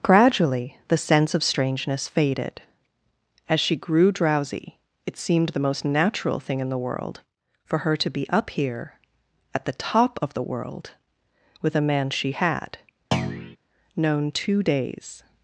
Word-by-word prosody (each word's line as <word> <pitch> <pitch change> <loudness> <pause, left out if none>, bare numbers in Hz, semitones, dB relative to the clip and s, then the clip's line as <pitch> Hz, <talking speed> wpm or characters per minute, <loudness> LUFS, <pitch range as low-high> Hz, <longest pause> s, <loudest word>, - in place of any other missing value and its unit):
Gradually 185 - +5
the 165 - +3
sense 155 0 +3
of 170 -3 +2
strangeness 135 -1 0
faded. 140 -6 -1 0.9
As 160 - +3
she 165 - +2
grew 170 +5 +4
drowsy, 150 -7 -1 0.3
it - - -8
seemed 165 -1 +1
the 155 - -4
most 140 0 -1
natural 155 +9 +1
thing 135 -2 -4
in 130 0 -3
the 130 - -2
world 125 0 -6 0.4
for 160 - -1
her 155 0 +1
to - - +1
be 140 -1 -5
up 225 - +1
here 130 -6 -4 0.6
at - - -4
the - - -3
top 240 +3 +2
of 145 -1 -3
the 125 - -3
world 125 -1 -8 0.7
with 155 0 -1
a 150 - +4
man 140 -2 +1
she 135 0 -1
had; - - -2 1.2
known 150 -2 +1
two 200 +5 0
days. 140 -9 -3
150 Hz, 150 wpm, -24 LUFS, 135-165 Hz, 1.2 s, Gradually